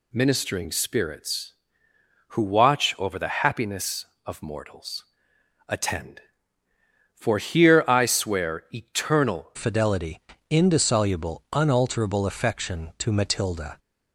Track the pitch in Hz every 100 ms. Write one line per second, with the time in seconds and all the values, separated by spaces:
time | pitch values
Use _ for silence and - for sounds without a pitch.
0 | _ 117 135 127 - 95 82 - - 120
1 | 82 71 - - - _ _ _ _ _
2 | _ _ _ - 101 101 127 143 - -
3 | 95 92 - - 143 139 104 98 - -
4 | - _ - - 78 73 67 - - -
5 | _ _ _ _ _ _ - 107 - 80
6 | - - _ _ _ _ _ _ _ _
7 | _ _ - 104 - 165 165 160 135 127
8 | 120 - 110 98 85 80 _ 117 _ -
9 | - 151 131 87 - - 117 107 107 95
10 | 82 - _ - _ 156 185 160 - 113
11 | 104 90 85 76 _ 143 151 123 127 -
12 | 107 101 98 - 120 - - 87 82 -
13 | 120 104 101 - 95 82 73 - _ _
14 | _